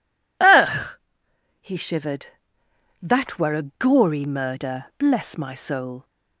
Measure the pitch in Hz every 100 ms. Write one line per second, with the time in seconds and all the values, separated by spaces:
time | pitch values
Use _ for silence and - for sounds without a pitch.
0 | _ _ _ _ 370 359 185 151 - -
1 | _ _ _ _ _ _ - 180 - 165
2 | 147 139 - _ _ _ _ _ _ _
3 | 165 254 - - 151 151 143 _ 254 277
4 | 185 151 143 139 131 131 135 131 - _
5 | 285 247 - - 135 127 - 135 127 127
6 | _ _ _ _